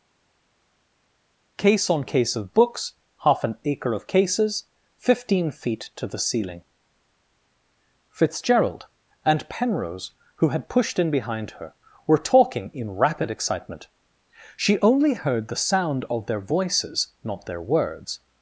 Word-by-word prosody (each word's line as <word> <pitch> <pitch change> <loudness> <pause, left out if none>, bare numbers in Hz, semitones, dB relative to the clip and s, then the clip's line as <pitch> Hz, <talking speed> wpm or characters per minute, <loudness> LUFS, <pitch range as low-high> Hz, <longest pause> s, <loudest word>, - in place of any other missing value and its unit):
Case 205 -2 +4
on 150 -5 +1
case 125 -4 +1
of 105 -5 -7
books, 240 - +3 0.3
half - - +4
an - - -2
acre 140 -4 -2
of 105 - -5
cases, 195 +3 +2 0.3
fifteen 205 -10 +1
feet 115 -4 -6
to - - -6
the - - -9
ceiling. 90 -7 -2 1.5
Fitzgerald, - - +1 0.4
and 155 0 +2
Penrose, 95 - -4 0.2
who 160 - +3
had 160 - -4
pushed 250 -6 0
in 170 -3 +2
behind 115 -6 -3
her, - - -14 0.3
were 155 0 +6
talking 255 - +4
in 120 -7 -7
rapid 95 - +1
excitement; - - -5 0.7
she 205 0 +3
only 270 +7 +5
heard 120 - -2
the - - -7
sound 165 -10 +1
of 115 -4 -3
their 110 -1 -2
voices, 175 - 0
not - - -7
their 85 - -7
words. - - -2
155 Hz, 130 wpm, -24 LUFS, -, 1.5 s, were